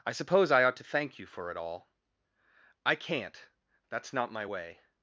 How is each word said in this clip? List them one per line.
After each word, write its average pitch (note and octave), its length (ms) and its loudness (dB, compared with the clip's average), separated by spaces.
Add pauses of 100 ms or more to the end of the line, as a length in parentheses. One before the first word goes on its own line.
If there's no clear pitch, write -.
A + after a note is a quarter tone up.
I B2 60 -2
suppose E3+ 400 2
I B2+ 120 8
ought B2+ 140 4
to - 60 -16
thank D3 360 -4
you G2 60 -14
for F2 260 -10
it E2+ 60 -8
all; E2+ 300 -8 (960)
I D3+ 120 4
can't C#3 500 -6 (440)
that's - 240 -8
not B2 180 -2
my G#2+ 140 -6
way. F2+ 360 -10 (240)